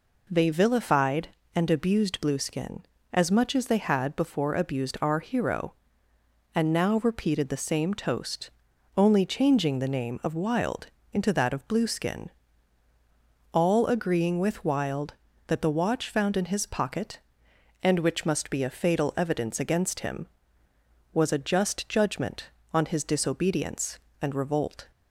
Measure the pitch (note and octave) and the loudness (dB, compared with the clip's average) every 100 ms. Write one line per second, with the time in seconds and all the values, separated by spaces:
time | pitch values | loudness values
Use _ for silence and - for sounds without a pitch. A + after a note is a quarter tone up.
0 | _ _ _ E3+ E3 D#3 A3 B3 - D3 | _ _ _ 2 2 4 4 4 4 4
1 | C3+ D3 E3+ _ _ F3 E3+ D#3 F3+ G#3 | 4 0 -4 _ _ -2 2 2 4 2
2 | G3+ - D3 C#3 - C3+ - - _ _ | 2 0 0 0 -4 -8 -10 -12 _ _
3 | _ F3+ E3+ G#3 B3 C4+ - A3 - C#3 | _ 0 4 2 2 -2 0 -2 2 0
4 | C3+ D3+ E3 - C#3+ D#3+ F3 C3+ C3 - | 0 -2 -4 -2 -2 0 -2 -2 -4 -2
5 | D3+ D3+ - B3+ D#3 C#2 - _ _ _ | 0 0 -2 -2 -2 -2 -6 _ _ _
6 | _ _ _ _ _ E3+ D#3+ E3 F#3 A3 | _ _ _ _ _ 0 2 2 2 2
7 | A#3 A3+ E3+ D3 C3+ C3+ - D#3 E3 G#3 | 0 -2 -2 0 -2 -4 -2 0 0 -2
8 | - B2+ - - - _ _ _ _ - | -2 -4 -6 -12 -14 _ _ _ _ 4
9 | G#3 G#3 F#3 - C#4 C4 E3 C3 C3 C3+ | 6 6 2 2 4 4 4 0 -2 -2
10 | A#2+ - E3 D#3+ G#3 A#3+ D2 - - _ | -4 -4 -4 -4 -2 0 -2 -4 -12 _
11 | _ G#3 G#3 D#3 B2 C#3 _ A3 A3+ - | _ -2 0 2 0 -2 _ 0 0 -2
12 | - - - _ _ _ _ _ _ _ | -6 -6 -12 _ _ _ _ _ _ _
13 | _ _ _ _ _ E3 F3 G#3+ A#3 A#3+ | _ _ _ _ _ 0 4 4 2 0
14 | F#3 F3 E3+ F3 G3 A3 D#3+ C#3+ C#3+ C#3 | 2 2 2 0 -2 -2 -2 -2 -2 -4
15 | D3 - _ _ - D#3+ D#3+ D3+ F#3 B3+ | -6 -12 _ _ -4 0 0 2 0 -2
16 | - G#3+ G3+ G3 F3 G3+ - - A#3 A#3+ | -2 -2 0 0 -2 -4 -4 -4 -4 -4
17 | D#4 - _ _ _ _ _ _ F#3 F3+ | -8 -12 _ _ _ _ _ _ 2 4
18 | E3 E3 E3 D3 - C#3 C3 - F3 E3 | 2 0 -2 -2 -2 -2 -2 -2 0 2
19 | D3 - E3+ C#3+ A2+ - C#3 E3+ F#3 - | 0 0 -2 -2 -2 -4 -2 0 -2 -4
20 | E2 C2+ E3 _ _ _ _ _ _ _ | -8 -8 -12 _ _ _ _ _ _ _
21 | _ D#3+ D#3 D3 - F3+ G3+ - - A3 | _ 0 0 0 0 0 0 -4 -2 0
22 | G#3 - A#2+ - - _ _ D#3+ D#3 D#3+ | 0 0 -6 -6 -18 _ _ -2 0 -2
23 | - D3+ C#3+ C3 F3+ E3 E2+ - - - | -2 -2 -2 0 0 0 -4 -6 -8 -10
24 | _ _ D3 C3+ C#3 D3 - - - _ | _ _ -6 -4 -2 -2 -2 -8 -20 _
25 | _ | _